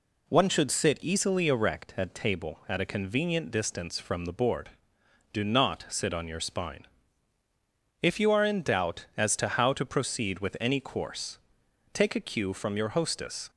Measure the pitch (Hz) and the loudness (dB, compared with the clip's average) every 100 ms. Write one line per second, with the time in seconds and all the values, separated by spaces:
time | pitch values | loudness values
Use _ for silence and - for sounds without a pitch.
0 | _ _ _ 143 190 - 131 - 156 - | _ _ _ 4 6 4 2 4 4 2
1 | 147 196 202 185 165 123 104 80 - - | 0 0 2 2 4 4 4 0 -6 -4
2 | 90 - 117 92 80 78 - 95 95 110 | -4 0 0 0 -4 -8 -4 -2 -2 -2
3 | 98 123 175 165 156 110 104 - 85 - | -2 -2 0 -2 0 -2 -2 -6 -8 -8
4 | - 87 87 87 120 78 - - _ _ | -6 -4 -4 0 0 0 -6 -20 _ _
5 | _ _ _ 107 104 120 120 82 - - | _ _ _ -4 2 4 2 0 -8 -4
6 | 104 85 82 82 - - 85 - - _ | -2 -2 -4 -6 -6 -4 -6 -10 -20 _
7 | _ _ _ _ _ _ _ _ _ _ | _ _ _ _ _ _ _ _ _ _
8 | 165 - 214 208 208 202 143 98 87 - | 0 2 4 4 2 0 0 0 0 -4
9 | - - 107 - 104 - 123 139 131 143 | -12 -2 0 0 0 2 2 2 -2 -2
10 | 131 - 104 92 98 - 120 135 - 104 | -2 -2 -2 -2 -4 -2 0 0 -2 -4
11 | 80 - - - _ _ _ _ _ - | -4 -6 -12 -12 _ _ _ _ _ 0
12 | 208 233 - - 95 95 110 101 110 165 | 0 0 -4 -2 -2 -2 -2 -2 0 0
13 | 165 - - - - | -2 -4 -8 -10 -12